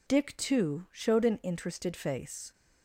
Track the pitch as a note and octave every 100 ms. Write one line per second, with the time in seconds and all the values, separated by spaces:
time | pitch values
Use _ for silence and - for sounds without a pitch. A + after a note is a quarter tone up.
0 | _ C#4 C#4+ - - C4+ E3 C#3+ F3+ -
1 | - A3+ A#3 G#3 F3+ E3+ F3+ - F3+ E3+
2 | E3 C3 C#3+ - - _ _ _